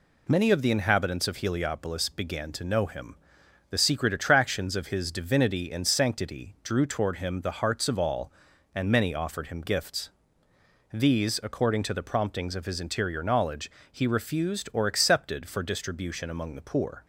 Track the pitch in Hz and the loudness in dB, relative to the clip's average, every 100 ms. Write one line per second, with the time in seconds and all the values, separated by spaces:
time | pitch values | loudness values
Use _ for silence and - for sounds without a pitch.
0 | _ _ - 160 220 180 127 110 95 101 | _ _ 2 4 6 6 4 2 4 4
1 | 90 90 - 90 101 87 82 78 82 82 | 4 0 -2 -2 -2 0 -2 -4 -6 -4
2 | - - 85 85 78 - 87 107 95 69 | -4 -4 -6 -4 -6 -8 0 0 0 -4
3 | 62 - _ _ _ _ _ 98 - 143 | -12 -18 _ _ _ _ _ 0 2 4
4 | 117 92 - 143 127 - 92 95 - 98 | 2 0 4 6 6 -2 -2 -2 -2 -4
5 | 85 85 85 139 120 92 85 85 90 - | -2 -6 2 4 4 2 -4 -2 0 2
6 | 131 113 90 67 64 - - 120 143 - | 2 0 -6 -6 -12 -16 -2 2 2 2
7 | 101 90 90 90 87 - 110 110 - 104 | 0 0 -4 -2 -4 0 0 2 0 2
8 | 85 64 62 _ _ _ _ 95 95 117 | 2 0 -6 _ _ _ _ -4 2 4
9 | 95 76 80 - 78 85 82 95 - - | 2 -2 -4 -6 -8 -8 -2 -2 -2 -10
10 | - _ _ _ _ _ _ _ _ 110 | -10 _ _ _ _ _ _ _ _ 2
11 | 139 117 107 - 107 - 120 107 101 92 | 4 4 2 -2 -6 0 2 2 -2 -4
12 | 87 117 104 98 90 92 92 87 85 - | -2 0 0 -2 -4 -6 -6 -6 -4 -2
13 | 98 80 87 123 85 76 - - - - | -2 -2 0 2 0 -4 -12 -16 -20 -2
14 | 123 117 - 156 170 202 - 117 104 - | 0 0 -2 -4 -4 -6 -4 -2 0 2
15 | - 165 - 73 - - 87 98 - 87 | 4 4 2 -8 -6 -6 -4 -4 -6 -6
16 | 90 - 85 82 82 67 - 143 - - | -6 -6 -6 -6 -8 -10 -2 -2 -2 -6